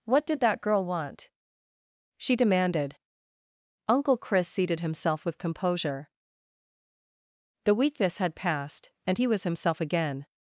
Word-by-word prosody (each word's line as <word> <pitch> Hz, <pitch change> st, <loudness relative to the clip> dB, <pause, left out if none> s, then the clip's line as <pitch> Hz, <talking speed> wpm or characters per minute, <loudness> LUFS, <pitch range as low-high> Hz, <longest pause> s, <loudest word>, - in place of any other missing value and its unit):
"What 275 Hz, +6 st, +3 dB
did 310 Hz, -3 st, -1 dB
that 230 Hz, -4 st, +3 dB
girl 210 Hz, -2 st, +2 dB
want?" 170 Hz, -6 st, -5 dB, 0.9 s
she 255 Hz, -, +2 dB
demanded. 185 Hz, -, +2 dB, 0.9 s
Uncle 265 Hz, +3 st, +4 dB
Chris 185 Hz, -5 st, +1 dB
seated 175 Hz, -2 st, 0 dB
himself 160 Hz, -1 st, -1 dB
with 170 Hz, -2 st, -3 dB
composure. 165 Hz, -4 st, -2 dB, 1.6 s
The 205 Hz, 0 st, +6 dB
weakness 260 Hz, -, +1 dB
had 180 Hz, -5 st, -1 dB
passed, 150 Hz, -5 st, -3 dB, 0.2 s
and 185 Hz, 0 st, +1 dB
he 250 Hz, +4 st, +1 dB
was 220 Hz, -5 st, +2 dB
himself 170 Hz, -2 st, 0 dB
again. 150 Hz, -3 st, -1 dB
180 Hz, 125 wpm, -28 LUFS, 160-215 Hz, 1.6 s, The